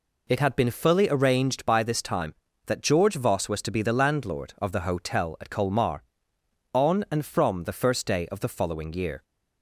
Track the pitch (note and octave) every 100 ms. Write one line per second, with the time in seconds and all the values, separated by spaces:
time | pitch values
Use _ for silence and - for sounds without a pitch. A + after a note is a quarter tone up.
0 | _ _ _ B2+ C#3+ - B2 - E3 F3+
1 | G3 C#3+ C3+ B2+ C3 - - A2+ A2+ A#2
2 | - G2 D#2+ - _ _ - G2+ - D3+
3 | G#3 D3+ A#2+ G2 - G#2 - G#2+ G#2+ A#2+
4 | C#3 D3+ G#2+ D2 C2+ - G2+ F#2+ F2+ F2+
5 | - A2 E2+ - - - G2 G#2 G2+ C#2+
6 | _ _ _ _ _ _ _ - C#3+ F#3+
7 | G3+ D3+ C#3+ - C3+ F#2 F2 - B2+ B2
8 | - F#2 E2+ G2 B2 - F2 D#2+ D#2 E2+
9 | F2 C#2 _ _ _ _